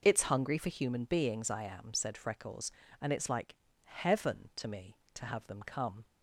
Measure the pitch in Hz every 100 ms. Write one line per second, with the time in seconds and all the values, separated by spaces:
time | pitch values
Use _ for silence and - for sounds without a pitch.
0 | 202 202 - 135 131 151 - - 131 123
1 | 120 170 131 110 110 107 104 95 113 107
2 | 110 101 117 107 - - - - - -
3 | 143 143 - 120 - - _ _ - -
4 | 175 202 143 - - - 113 101 95 -
5 | _ - 123 117 - 101 - - 120 101
6 | - _